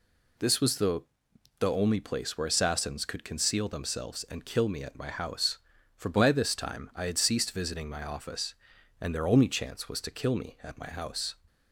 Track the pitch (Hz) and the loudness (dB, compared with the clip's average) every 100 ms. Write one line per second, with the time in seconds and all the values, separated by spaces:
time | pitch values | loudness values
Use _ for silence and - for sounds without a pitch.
0 | _ _ _ _ 120 - 135 - 101 85 | _ _ _ _ 0 4 2 4 2 2
1 | - _ _ _ _ _ 98 82 107 107 | -6 _ _ _ _ _ 2 4 4 4
2 | - 67 69 - 78 - 87 82 - 69 | 0 -4 -4 -4 0 2 2 2 -2 -6
3 | - - - 80 - 104 104 78 71 - | -6 -8 -8 -2 0 0 -2 -4 -4 -6
4 | - - - 82 - - 113 82 67 - | -6 -10 -10 -10 -2 2 2 0 -8 -10
5 | - - 104 - - - _ _ _ _ | -10 -6 -6 -2 -2 -2 _ _ _ _
6 | 101 104 123 143 - - - - - - | 2 6 6 6 0 -2 -6 -8 -10 -6
7 | 90 87 - 117 - 92 85 80 76 73 | -2 2 2 2 0 -2 -4 -4 -6 -6
8 | 73 73 - - - - - - _ _ | -6 -8 -8 -6 -8 -8 -20 -20 _ _
9 | 90 80 80 123 117 - 64 - - - | -4 0 6 8 6 2 -6 -8 -8 -8
10 | - - 127 117 - - - - - 82 | -8 -4 -2 -2 -4 -12 -14 -12 -10 -8
11 | 82 - - - _ _ _ | -8 -6 -8 -10 _ _ _